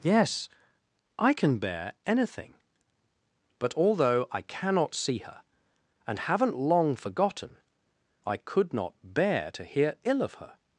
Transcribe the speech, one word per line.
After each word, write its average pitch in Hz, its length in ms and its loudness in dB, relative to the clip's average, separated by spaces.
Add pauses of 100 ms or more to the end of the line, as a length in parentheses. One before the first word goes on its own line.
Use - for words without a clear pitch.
'Yes, 196 480 2 (680)
I 254 140 4
can 143 260 2
bear 90 340 -4 (120)
anything. - 500 -2 (1040)
But 123 180 -2
although 156 540 2
I 98 100 -4
cannot 185 540 -2
see 123 240 -4
her, - 220 -16 (680)
and 104 120 -4
haven't 196 360 0
long 151 400 2
forgotten, - 640 -4 (680)
I 104 120 -2
could - 360 0
not 98 200 -4 (100)
bear 98 480 0
to - 140 -12
hear 143 400 0
ill 262 180 0
of - 140 -4
her.' - 240 -20 (180)